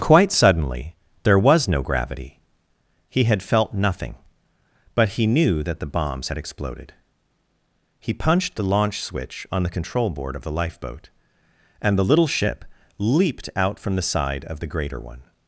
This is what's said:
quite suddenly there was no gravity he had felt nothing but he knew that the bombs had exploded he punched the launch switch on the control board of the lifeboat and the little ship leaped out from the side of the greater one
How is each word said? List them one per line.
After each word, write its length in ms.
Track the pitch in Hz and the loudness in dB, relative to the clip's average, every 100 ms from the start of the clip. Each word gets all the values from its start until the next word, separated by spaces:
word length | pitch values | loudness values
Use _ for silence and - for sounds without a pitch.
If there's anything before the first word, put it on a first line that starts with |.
quite 300 | - 160 196 | 6 6 6
suddenly 640 | - 110 82 69 62 71 - _ _ | 6 6 4 0 -6 -10 -16 _ _
there 160 | 110 98 | 4 6
was 300 | 117 165 104 | 6 4 2
no 160 | 73 | 0
gravity 560 | 65 65 60 67 65 _ _ _ _ _ _ _ _ | 0 -2 -2 -8 -12 _ _ _ _ _ _ _ _
he 180 | 127 | 0
had 180 | 113 104 | 2 2
felt 280 | - 113 110 | 2 0 2
nothing 400 | 101 98 90 60 - _ _ _ _ _ _ _ | 0 0 0 -8 -12 _ _ _ _ _ _ _
but 140 | - 110 | 0 0
he 180 | - 110 | 2 2
knew 340 | 131 147 78 | 4 2 0
that 180 | 78 78 | -2 -6
the 120 | 76 | -4
bombs 380 | 85 76 67 - | -4 -4 -4 -6
had 100 | 69 | -8
exploded 560 | 67 - 67 60 65 _ _ _ _ _ _ _ _ _ _ _ | -8 -8 -8 -8 -16 _ _ _ _ _ _ _ _ _ _ _
he 140 | - | -8
punched 420 | 113 151 175 - | -2 2 0 0
the 80 | - | -4
launch 400 | 95 101 104 - | 0 0 0 -4
switch 420 | - 78 64 - - | -8 -8 -8 -14 -6
on 140 | 92 | -2
the 120 | 90 87 | -2 -4
control 320 | 82 123 113 | -4 -2 -2
board 280 | 76 67 69 | -4 -6 -6
of 60 | |
the 100 | 76 | -6
lifeboat 560 | 78 85 - 62 60 - _ _ _ _ _ _ _ | -4 -4 -6 -12 -12 -18 _ _ _ _ _ _ _
and 180 | 104 98 | 0 2
the 60 | |
little 240 | 95 156 156 | 4 4 4
ship 340 | - 107 - - - _ - | 0 -2 -4 -14 -20 _ -4
leaped 520 | 104 147 185 - - - | 0 2 0 -2 -8 -2
out 200 | 95 - | -2 -2
from 200 | 104 95 | -2 -2
the 120 | - | -2
side 360 | 85 69 69 | -2 -2 -4
of 160 | - 73 | -8 -8
the 100 | 78 | -6
greater 300 | 82 71 60 | -4 -4 -6
one 220 | 58 62 - _ | -10 -16 -20 _